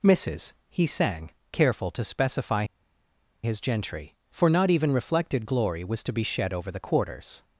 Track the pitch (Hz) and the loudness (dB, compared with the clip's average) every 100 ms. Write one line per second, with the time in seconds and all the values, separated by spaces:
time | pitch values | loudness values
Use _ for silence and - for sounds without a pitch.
0 | 196 185 - 76 - _ _ - 165 - | 6 6 2 -6 -10 _ _ -2 0 2
1 | 143 82 80 _ _ - 143 - 92 - | 0 -2 -12 _ _ 2 2 2 -4 -4
2 | 110 - 131 - - 107 107 _ _ _ | -6 -2 -2 -2 -2 -2 -2 _ _ _
3 | _ _ _ _ 117 107 - 110 - 80 | _ _ _ _ -4 -2 -2 -2 -4 -8
4 | 73 _ _ - 170 165 190 165 147 131 | -12 _ _ 2 4 6 4 2 2 0
5 | - 165 165 131 110 127 104 85 90 110 | 0 -2 0 -4 -2 0 0 -2 -4 -4
6 | - 110 110 - 95 90 92 90 - 147 | -2 -2 -2 -2 -2 -4 -6 -10 0 0
7 | 98 67 - - _ | 0 -6 -12 -14 _